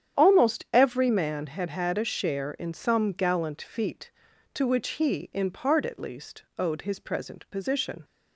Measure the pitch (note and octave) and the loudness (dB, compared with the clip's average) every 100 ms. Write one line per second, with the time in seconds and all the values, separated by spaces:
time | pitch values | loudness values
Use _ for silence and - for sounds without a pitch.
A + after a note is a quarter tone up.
0 | _ - E4+ G4 A#3 - - B3 C4 B3+ | _ 6 8 8 6 2 2 4 4 4
1 | B3+ G#3+ D3+ D3+ D3 D#3 F3 D#3 F3+ F3+ | 2 2 2 -2 -6 -6 -6 -2 -2 -2
2 | A3+ - F3 C#3 C#3 - E3+ E3 - A3+ | -4 -2 -2 -2 -4 -6 -8 -4 0 2
3 | G#3+ F#3 F3+ F3+ D#3+ D3 - - G#3 - | 0 0 0 0 -2 -6 -10 -4 -4 -4
4 | - _ _ _ _ - C4 B3+ - - | -18 _ _ _ _ -4 0 0 -2 -2
5 | D#4 D#3 - G3 F#3+ F#3 C4 D#4 - - | 0 0 -4 -4 -4 -2 0 0 0 -6
6 | C3+ B2+ - - _ - F3+ D#3 G3+ G3+ | -10 -10 -14 -20 _ -4 -4 -2 -6 -8
7 | - F3+ - - - G3 G3 C4+ - - | -6 -6 -6 -14 -10 -6 -2 -2 -4 -8
8 | D3 _ _ | -16 _ _